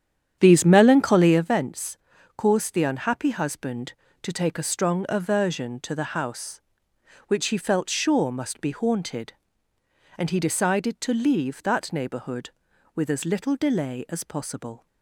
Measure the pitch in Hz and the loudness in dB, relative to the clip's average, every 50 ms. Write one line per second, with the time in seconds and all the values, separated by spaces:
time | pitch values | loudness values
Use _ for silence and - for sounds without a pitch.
0 | _ _ _ _ _ _ _ _ - 185 175 160 - 170 185 196 220 247 269 277 | _ _ _ _ _ _ _ _ 8 8 8 8 8 8 8 10 10 8 8 6
1 | 262 - 214 185 175 170 165 165 165 - 240 190 131 - - - - - - _ | 6 4 4 6 6 6 4 4 2 0 -2 -2 -2 -4 -8 -12 -12 -12 -12 _
2 | _ _ _ _ _ _ _ - - 214 208 220 - - _ 180 156 139 131 127 | _ _ _ _ _ _ _ -2 0 2 2 2 -2 -2 _ 0 0 0 -2 -4
3 | - 233 240 _ - 294 226 - 160 147 - _ - 131 123 120 123 - - _ | -4 -4 -4 _ -2 -4 -2 -2 -4 -4 -4 _ -8 -8 -8 -8 -10 -12 -14 _
4 | _ _ _ _ - - 175 - 180 165 - - 156 - - - 190 175 175 180 | _ _ _ _ -10 -10 -4 -2 -2 -2 -2 -4 -6 -6 -2 0 0 0 0 -2
5 | 196 - - 208 180 - 208 208 202 185 165 - 127 120 123 123 - - 156 151 | -2 -4 -4 -4 -2 -2 0 0 0 -2 -2 -6 -8 -8 -8 -10 -10 -8 -6 -6
6 | 151 - - 170 143 120 117 - - - - - _ _ _ _ _ _ _ _ | -6 -6 -4 -6 -6 -6 -8 -10 -14 -14 -16 -18 _ _ _ _ _ _ _ _
7 | _ _ - - _ _ 196 196 - - 220 196 - - 202 185 - - - - | _ _ -20 -20 _ _ -2 -2 -2 -4 -4 -4 0 0 0 0 0 -4 -6 -2
8 | - 311 302 254 160 127 123 127 123 - - - - 143 135 - 226 226 233 202 | 0 2 2 2 0 -2 -4 -6 -8 -10 -10 -6 -6 -6 -4 -2 -2 -2 -2 -2
9 | 170 - - 117 113 - _ _ _ _ _ _ _ _ _ _ _ _ _ _ | -4 -6 -10 -10 -10 -12 _ _ _ _ _ _ _ _ _ _ _ _ _ _
10 | _ _ - - 175 160 175 185 151 160 - - 208 180 190 202 185 233 220 _ | _ _ -8 -6 -4 -2 0 0 0 0 0 0 0 0 0 0 -2 -4 -6 _
11 | - - 247 226 240 294 277 180 135 131 139 - _ 190 226 - - - 170 151 | -4 -2 -2 0 2 2 2 2 0 -4 -6 -4 _ -2 -2 -2 -2 -4 -4 -4
12 | 127 127 - 120 - - 127 123 123 - _ _ _ _ _ _ _ _ _ 165 | -4 -4 -6 -8 -8 -8 -8 -8 -10 -12 _ _ _ _ _ _ _ _ _ -4
13 | 156 143 147 139 - 165 170 180 - 277 277 269 302 294 254 180 143 131 127 123 | -2 -2 -2 -4 -2 -4 -4 -2 -2 -2 -2 0 0 0 0 0 -2 -4 -6 -10
14 | - - 165 160 - - - 147 135 - - 131 - 117 117 110 _ _ _ _ | -8 -8 -10 -10 -10 -8 -8 -8 -8 -8 -12 -10 -12 -12 -14 -14 _ _ _ _